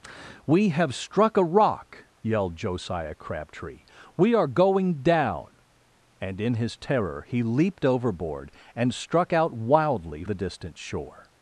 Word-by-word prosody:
"We 180 +9 +5
have 165 -6 0
struck 215 +2 +2
a 195 - +7
rock!" 205 +5 +2 0.2
yelled 100 -6 -1
Josiah 90 +2 -6
Crabtree. - - -12 0.3
"We 190 +8 +5
are 200 -7 +4
going 185 +1 +3
down!" 160 -1 +2 0.7
And 95 0 -8
in 120 +3 0
his 115 -3 -4
terror - - -3
he 120 -1 -1
leaped 145 - 0
overboard 90 - -2 0.2
and 120 +1 0
struck 170 - 0
out 165 0 +3
wildly 115 - +1
the 105 +3 -5
distant 90 -2 -9
shore. - - -10
130 Hz, 135 wpm, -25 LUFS, 105-175 Hz, 0.7 s, a